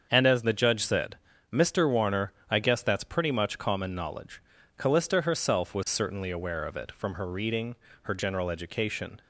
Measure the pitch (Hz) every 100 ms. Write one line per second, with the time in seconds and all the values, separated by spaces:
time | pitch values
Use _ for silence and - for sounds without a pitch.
0 | _ 127 131 127 113 104 120 110 - 98
1 | - - _ _ _ 123 170 - 156 120
2 | 104 98 98 _ _ 107 113 120 - 101
3 | - - 160 120 104 - - 98 95 90
4 | 80 - - - _ _ _ - 135 156
5 | - 190 160 160 - 101 87 101 92 -
6 | 107 101 95 87 87 82 76 69 58 -
7 | 104 92 92 90 110 113 117 120 - -
8 | - 95 101 95 90 82 85 - 107 -
9 | 87 -